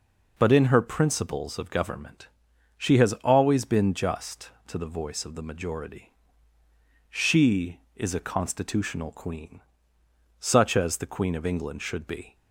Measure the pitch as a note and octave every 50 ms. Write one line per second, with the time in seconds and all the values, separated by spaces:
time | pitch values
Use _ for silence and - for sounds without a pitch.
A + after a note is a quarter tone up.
0 | _ _ _ _ _ _ _ _ A#2 A2+ C3 C#3+ C3+ B2+ B2+ A#2+ A2+ - - -
1 | D#3 D3+ - - - - - C#2+ D2+ - - - E2 F2+ - F2+ E2+ - - C#2+
2 | D2 - - _ - _ _ _ _ _ _ _ _ _ _ _ - - C#3+ A#2+
3 | B2 G2+ A2+ - - - B2+ C#3 C3+ C#3+ C#3+ C3 A2+ _ A#2 G#2+ G2 G2 F2+ -
4 | G2+ F2+ D#2+ - - - - _ - - _ _ _ - - E2+ E2+ D#2 E2 E2+
5 | D#2 D2 D2+ - - E2 D#2+ E2 D#2 D#2 D2+ E2+ F#2 F2 D#2+ D#2+ D2 C#2+ - -
6 | - _ _ _ _ _ _ _ _ _ _ _ _ _ _ _ _ _ _ _
7 | _ _ - - - - - D#3+ D3+ B2 G#2 F#2 F2 F2 F2 _ _ _ _ -
8 | A2+ F#2 F2 E2 - - - F#2 F2+ - - - - - - G#2+ G2+ - - E2+
9 | D#2+ D#2 - - - F2 E2 D#2 D#2 - - - _ _ _ _ _ _ _ _
10 | _ _ _ _ _ _ _ _ - - - B2 A2 - - G#2+ F2 E2 - -
11 | - - - - G2+ F#2 E2+ D#2 D#2 F2+ F2+ E2 D2+ D2 C#2 C#2+ - - - F2
12 | D#2 - D#2+ - - - _ _ _ _